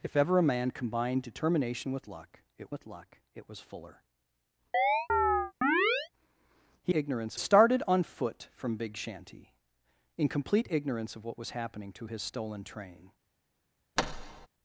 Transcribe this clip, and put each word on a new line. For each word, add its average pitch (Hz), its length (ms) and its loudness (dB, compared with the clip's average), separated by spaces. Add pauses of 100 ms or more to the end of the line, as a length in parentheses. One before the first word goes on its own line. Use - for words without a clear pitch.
If - 120 -8
ever 165 240 6
a 180 40 6
man 127 280 2
combined 123 500 0
determination 131 680 0
with 131 180 -6
luck 87 340 -14 (160)
it 104 160 -10
with - 160 -10
luck 92 320 -16 (140)
it 113 160 -16
was 107 120 -14
Fuller. 85 420 -16 (2750)
He 180 120 0
ignorance 139 480 -2
started 226 460 6
on 185 180 4
foot - 500 -4
from 117 220 -4
Big 107 200 -6
Shanty 98 580 -12 (640)
in 147 100 2
complete 202 420 0
ignorance 139 460 -2
of 107 80 -14
what 117 140 -8
was 113 120 -8
happening 110 440 -8
to 113 140 -10
his 110 140 -8
stolen 107 420 -6
train. 92 480 -14 (1500)